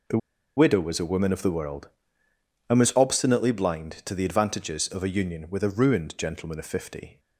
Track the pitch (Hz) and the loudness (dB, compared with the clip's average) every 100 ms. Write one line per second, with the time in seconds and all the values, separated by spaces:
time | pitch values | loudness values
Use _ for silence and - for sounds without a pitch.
0 | _ 113 _ _ _ - 151 104 82 85 | _ -4 _ _ _ 4 4 4 0 -4
1 | 85 92 98 95 98 82 73 71 - _ | -2 0 0 0 0 -2 -6 -10 -14 _
2 | _ _ _ _ _ _ _ 120 120 - | _ _ _ _ _ _ _ 4 6 6
3 | 131 - 131 120 117 107 95 80 80 - | 4 4 2 2 2 0 -2 -2 -8 -12
4 | - 95 92 98 104 104 - 78 - 92 | -10 -2 0 2 0 -2 -8 -6 -6 -4
5 | 95 95 92 82 80 95 101 95 135 110 | -2 -2 -2 -6 -8 -2 -2 2 2 2
6 | 78 - 80 82 82 78 - 92 - - | -2 -6 -6 -6 -10 -10 -6 -8 -8 -14
7 | - _ _ | -16 _ _